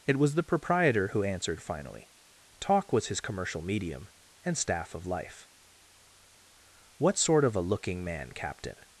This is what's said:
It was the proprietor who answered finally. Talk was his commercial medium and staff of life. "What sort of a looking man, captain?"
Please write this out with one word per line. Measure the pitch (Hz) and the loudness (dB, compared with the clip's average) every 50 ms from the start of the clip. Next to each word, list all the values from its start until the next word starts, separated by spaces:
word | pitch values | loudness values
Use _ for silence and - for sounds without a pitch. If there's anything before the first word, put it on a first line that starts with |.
| _ | _
It | - 139 | 0 4
was | 135 147 147 143 | 4 4 4 4
the | 165 165 | 0 0
proprietor | - 175 156 - - 175 180 175 151 117 104 95 101 | 2 0 0 2 0 2 4 4 6 6 4 2 2
who | - 107 101 | 2 0 0
answered | 98 95 87 - - 82 80 | 0 -2 -2 -2 -4 -4 -6
finally. | - - 87 76 71 60 52 55 - - - - - - - - - - - - | -6 -8 -8 -8 -8 -12 -14 -16 -18 -20 -20 -20 -20 -20 -20 -20 -20 -20 -16 -8
Talk | - - 196 196 - - | 0 2 2 2 4 2
was | - 113 - | 0 0 2
his | - 98 - | 0 -6 -6
commercial | - - 107 92 90 - - 80 | -4 -6 -6 -4 -6 -4 -6 -6
medium | 78 92 104 107 95 82 71 67 95 - - - - - - - - | -4 -2 -2 -2 -2 -4 -8 -10 -12 -18 -20 -20 -20 -20 -20 -8 -4
and | 180 165 | -4 -2
staff | - - - 90 85 82 - - | -2 0 -2 -2 -2 -4 -8 -10
of | 85 87 | -10 -6
life. | 90 90 85 - - - - - - - - - - - - - - - - - - - - - - - - - - - - - - - - - - - | -4 -4 -4 -6 -8 -14 -18 -20 -20 -20 -20 -20 -20 -20 -20 -20 -20 -20 -20 -20 -20 -20 -20 -20 -20 -20 -20 -20 -20 -20 -20 -20 -20 -20 -20 -20 -20 -4
"What | - 135 180 202 - | 2 2 2 4 4
sort | - - 160 151 139 | 4 4 6 6 6
of | 123 107 | 4 2
a | 95 | 2
looking | 87 90 104 - - 104 90 90 90 | 2 2 0 0 0 -6 -6 -4 -6
man, | 87 85 78 65 60 | -6 -6 -8 -8 -10
captain?" | - - - 76 71 - - - - - - - - - | -10 -8 -8 -8 -8 -8 -10 -12 -12 -12 -20 -20 -20 -20